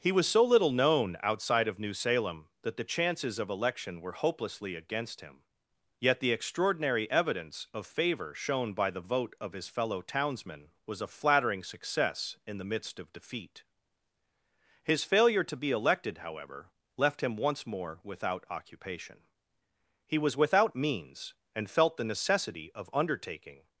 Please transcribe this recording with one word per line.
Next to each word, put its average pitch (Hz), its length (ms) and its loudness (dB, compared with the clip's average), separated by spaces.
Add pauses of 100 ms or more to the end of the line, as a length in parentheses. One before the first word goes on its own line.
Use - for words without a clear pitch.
He 185 100 2
was 185 160 4
so 226 160 6
little 226 280 6
known 127 500 4
outside 110 460 2
of 95 100 -4
New 104 160 -4
Salem 101 560 0 (140)
that 113 120 -4
the 120 80 -6
chances 165 540 -2
of 104 140 -4
election 98 500 -4
were 90 220 -6
hopelessly 104 520 -2
against 110 460 -8
him, 71 220 -20 (560)
yet 127 220 2
the 127 100 2
extraordinary 147 800 0
evidence 123 600 -2
of 107 140 -8
favor 127 480 -2
shown 127 400 -2
by 98 160 0
the 90 180 -8
vote 123 320 -2
of 101 140 -8
his 95 140 -10
fellow 110 340 -2
townsmen 92 680 -6 (180)
was 107 160 -6
a 98 40 -4
flattering 123 560 2
success - 840 -4
in 104 100 -8
the 95 80 -8
midst 107 320 -4
of - 160 -14
defeat. - 500 -14 (1200)
His 156 200 0
failure 214 400 4
to - 120 -6
be 139 140 -4
elected, 123 480 0
however, 73 540 -10 (260)
left 143 240 2
him 120 160 -2
once 143 300 -2
more 90 360 -6
without 92 460 -4
occupation. 85 720 -10 (880)
He 156 100 0
was 147 180 2
without 156 400 6
means, 127 600 -4 (180)
and 107 160 -2
felt 160 280 4
the 113 140 -2
necessity 98 640 -2
of 101 180 -10
undertaking 92 720 -4 (160)